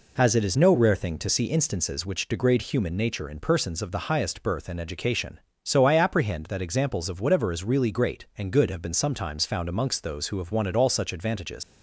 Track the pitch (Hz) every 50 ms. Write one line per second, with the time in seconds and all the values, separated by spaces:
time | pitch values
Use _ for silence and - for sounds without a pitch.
0 | _ _ _ - 127 117 113 117 104 98 95 131 165 190 180 127 117 110 98 -
1 | - 90 80 73 - 95 - - 120 - 151 165 - - - 90 - - 71 73
2 | 82 95 95 - - _ 113 90 117 127 127 120 - - - 135 101 82 85 95
3 | 113 117 - - 78 71 76 76 - - 170 156 - 95 82 80 104 87 87 87
4 | - - 156 151 104 87 - - _ 110 90 73 - - 87 85 85 80 90 -
5 | - 120 117 - - - 90 - _ _ _ _ _ - - 143 127 139 156 160
6 | 170 190 - 175 120 107 90 76 - - 101 92 92 85 90 127 139 135 - 90
7 | 82 95 87 87 101 143 185 165 120 92 85 82 92 107 131 139 127 113 - -
8 | 123 90 - - - _ _ - 101 95 95 139 127 90 90 85 85 87 82 -
9 | - 147 131 - 90 78 76 76 - - 107 92 85 85 87 104 131 131 - -
10 | - 82 73 73 71 - 107 95 87 85 104 110 107 95 90 113 127 131 - -
11 | 98 - 95 82 95 110 113 92 90 - - 58 - _ _ _